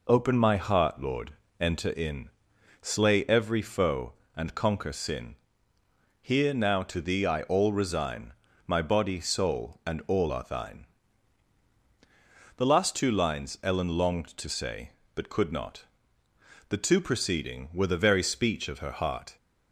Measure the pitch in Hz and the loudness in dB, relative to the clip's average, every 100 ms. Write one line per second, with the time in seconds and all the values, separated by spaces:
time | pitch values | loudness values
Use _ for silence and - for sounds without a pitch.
0 | - 120 127 123 110 101 - 95 80 - | 4 4 4 4 4 2 2 4 4 0
1 | 67 62 57 - _ _ 85 85 98 - | -6 -6 -8 -16 _ _ -2 0 -4 -4
2 | 78 71 65 _ _ _ _ _ - - | -4 -6 -12 _ _ _ _ _ -6 2
3 | 107 101 - 117 107 113 101 - 87 67 | 4 4 6 2 4 -2 -2 0 2 2
4 | 60 _ _ - 82 - 110 101 76 69 | -6 _ _ -8 -6 0 0 0 -4 -8
5 | - 69 58 53 _ _ _ _ _ _ | -6 -6 -8 -18 _ _ _ _ _ _
6 | _ _ - 131 143 135 101 98 92 92 | _ _ -2 0 2 2 2 0 -2 -6
7 | 78 95 95 80 - 95 104 101 95 82 | -2 0 0 -2 0 2 2 2 -2 -2
8 | 69 58 57 - _ _ - 85 78 107 | -4 -6 -14 -20 _ _ -2 0 2 2
9 | 98 90 - - 92 64 60 - - 82 | 2 -4 -4 0 0 0 -6 -10 -8 -8
10 | - 95 80 64 - 64 53 60 - _ | 0 0 2 -2 -6 -8 -8 -14 -20 _
11 | _ _ _ _ _ _ _ _ _ _ | _ _ _ _ _ _ _ _ _ _
12 | _ _ _ - - - 127 156 185 - | _ _ _ -20 -20 -2 4 4 2 0
13 | 135 101 85 73 69 - 95 92 90 85 | 0 2 0 -2 -8 -6 -2 0 0 0
14 | 90 87 - - 76 - 64 53 58 _ | 0 0 -8 -12 -8 -6 -6 -8 -14 _
15 | _ - - - 90 76 50 - - _ | _ -10 -6 -2 -2 -2 -8 -14 -20 _
16 | _ _ _ _ _ - _ 104 - 180 | _ _ _ _ _ -20 _ -4 2 2
17 | 180 123 - 85 62 62 67 85 95 87 | 2 -4 -2 -2 -4 -10 -10 -2 0 4
18 | 104 95 92 - 117 92 - 69 73 - | 4 4 2 0 -2 -2 -8 -8 -10 -4
19 | 78 65 - - _ _ _ | -4 -4 -12 -20 _ _ _